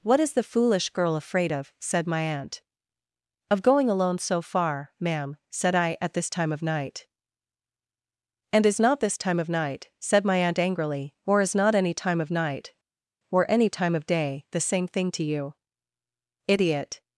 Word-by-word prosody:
'What 250 +6 +5
is 310 -2 +1
the 245 -5 0
foolish 230 -6 +2
girl 175 -3 0
afraid 170 +1 -1
of?' 140 -1 -6
said 175 -2 -1
my 160 -1 -1
aunt. 155 -4 -5 0.9
'Of 205 -2 +3
going 265 +3 +5
alone 185 -4 +1
so 180 -1 -1
far, 155 -5 -2
Ma'am,' 150 -4 -3
said 180 -1 +1
I, 170 -2 +2
'at 175 -2 -3
this 175 -1 -1
time 165 -3 -2
of 150 +1 -5
night.' 155 -4 -4 1.5
'And 215 0 +5
is 210 0 +4
not 245 +3 +4
this 210 -3 +1
time 180 -2 -1
of 170 0 -4
night,' 160 -5 -3
said 205 -1 +3
my 190 -2 +2
aunt 175 0 +1
angrily, 150 -6 -2
'or 200 +1 +4
is 190 0 0
not 205 +2 +4
any 180 -4 +2
time 175 -3 -1
of 155 - -6
night, 165 -5 -3 0.6
or 185 +1 +2
any 220 0 +5
time 175 -2 -1
of 155 -2 -4
day, 145 -5 -2
the 170 - -2
same 180 +2 +1
thing 185 0 -2
to 170 - -3
you? 150 -1 -4 0.9
Idiot! 180 -8 +1
175 Hz, 180 wpm, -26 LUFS, 160-195 Hz, 1.5 s, What